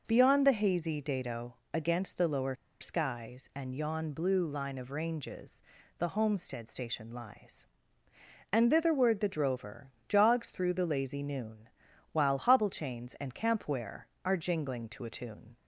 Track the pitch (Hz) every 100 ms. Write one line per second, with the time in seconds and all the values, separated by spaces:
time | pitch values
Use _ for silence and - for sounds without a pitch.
0 | - 226 254 285 277 208 208 180 160 151
1 | 143 131 127 117 120 - _ 160 156 170
2 | 190 - 170 143 135 131 _ _ - -
3 | 147 120 117 127 - 143 131 131 151 160
4 | 160 143 180 190 165 143 139 135 123 143
5 | 165 160 123 98 - - _ - - _
6 | 170 208 220 202 - 123 113 - 120 -
7 | 113 120 110 104 120 - - _ _ _
8 | _ - - - - 220 233 294 - 285
9 | 240 208 202 156 139 127 104 98 - _
10 | _ 202 220 240 - - 180 175 175 139
11 | 131 143 143 139 110 107 110 _ _ -
12 | _ 156 143 135 - 254 208 - 143 120
13 | 123 - 135 - 226 233 - 131 110 -
14 | - _ 185 190 180 170 135 123 113 -
15 | 120 - 117 104 - -